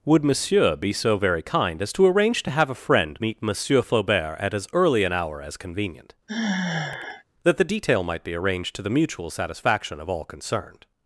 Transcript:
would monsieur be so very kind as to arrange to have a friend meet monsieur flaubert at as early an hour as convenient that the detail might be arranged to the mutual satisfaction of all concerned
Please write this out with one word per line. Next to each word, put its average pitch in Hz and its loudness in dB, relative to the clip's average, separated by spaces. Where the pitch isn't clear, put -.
would 151 4
monsieur 139 2
be 95 -2
so 110 2
very 92 2
kind 92 -2
as 101 -4
to 190 6
arrange 208 2
to - -4
have 143 2
a 127 -6
friend 85 0
meet 110 -4
monsieur 113 2
flaubert 95 0
at 98 -2
as 101 -6
early 151 4
an 90 2
hour 80 -4
as 73 -10
convenient 90 -8
that 170 2
the - 2
detail 151 0
might 85 -4
be 85 -6
arranged 90 -2
to 104 -10
the 95 -4
mutual 113 0
satisfaction 90 -2
of 80 -8
all 85 -4
concerned - -8